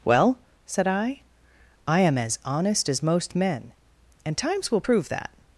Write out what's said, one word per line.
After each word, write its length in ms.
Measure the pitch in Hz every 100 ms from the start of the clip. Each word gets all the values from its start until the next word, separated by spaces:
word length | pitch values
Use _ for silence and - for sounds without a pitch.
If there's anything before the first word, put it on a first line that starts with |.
"Well," 360 | - 123 208 254 _ _
said 220 | - - 190
I, 340 | 190 233 277 _ _ _ _ _ _ -
"I 140 | 170
am 160 | 180 131
as 220 | 113 -
honest 440 | 127 143 190 214 -
as 140 | 131
most 320 | 156 170 -
men, 380 | 180 190 131 - _ _ _ _ _
and 120 | 151 156
times 340 | 294 392 -
will 100 | 208
prove 300 | - 233 147
that." 220 | 95 - _ _